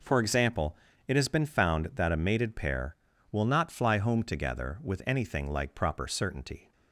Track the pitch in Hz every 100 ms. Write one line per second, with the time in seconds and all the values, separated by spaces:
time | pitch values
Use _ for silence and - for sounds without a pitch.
0 | - 131 107 123 120 113 76 - _ _
1 | - 135 131 156 147 - 90 80 78 -
2 | 85 80 87 110 117 - 73 65 65 -
3 | _ _ _ 107 107 147 175 - 120 104
4 | 110 113 113 73 71 62 64 82 120 95
5 | - 135 110 76 71 73 69 - 82 -
6 | - - 95 71 78 - _ _ _